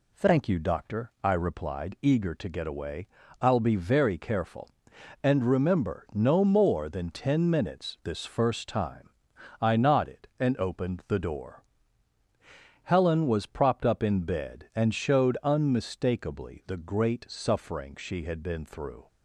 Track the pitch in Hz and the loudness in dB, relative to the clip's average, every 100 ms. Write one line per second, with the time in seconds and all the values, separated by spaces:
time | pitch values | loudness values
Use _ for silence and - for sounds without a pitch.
0 | _ _ 202 165 - 87 80 80 - 104 | _ _ 4 4 2 -2 0 -2 -4 -8
1 | 120 _ 98 90 87 - 78 69 82 - | -10 _ 0 0 -2 -4 -8 -6 -8 -2
2 | 139 127 95 78 98 85 80 73 71 73 | 2 2 0 -6 -8 -6 -6 -6 -8 -10
3 | 92 _ - - 127 127 113 104 85 139 | -12 _ -20 -2 2 4 2 0 2 2
4 | 131 87 - 104 80 - - _ _ - | 2 -2 -4 -4 -4 -12 -20 _ _ -20
5 | - - 139 143 120 131 147 185 98 - | -20 -2 2 2 4 2 4 2 0 -6
6 | - 101 117 175 202 202 190 82 78 92 | -8 0 2 4 4 4 4 2 -4 -6
7 | 87 - 135 151 170 165 90 65 - - | -6 -4 -2 0 2 2 -2 -6 -14 -12
8 | - 80 - - 117 110 - 110 78 - | -10 -10 -8 0 0 -2 -6 -4 -4 -8
9 | - _ _ - - - 113 113 135 139 | -20 _ _ -20 -20 -2 2 4 4 2
10 | 82 - - _ 127 131 92 85 92 90 | 0 -12 -20 _ -2 0 -4 -4 -6 -6
11 | - 104 85 71 64 - _ _ _ _ | -2 -2 -2 -6 -10 -18 _ _ _ _
12 | _ _ _ _ - - - _ - 180 | _ _ _ _ -20 -20 -20 _ 2 4
13 | 180 160 151 107 - - 139 - 120 107 | 6 4 4 2 0 2 2 4 0 2
14 | 107 98 85 85 65 60 - 110 113 - | 2 2 0 -4 -6 -14 -10 0 0 0
15 | - 135 127 123 143 151 147 120 - - | 2 2 2 0 0 0 2 0 -2 -2
16 | 127 120 82 71 62 - - 92 82 98 | -2 -2 -4 -10 -14 -16 -10 -10 -4 -2
17 | 113 120 - - - 104 - 76 69 71 | 0 -2 -10 -8 -2 -2 -2 -10 -10 -14
18 | - 92 80 80 87 82 76 - 71 58 | -8 -8 -6 -6 -6 -6 -8 -10 -10 -10
19 | - _ | -20 _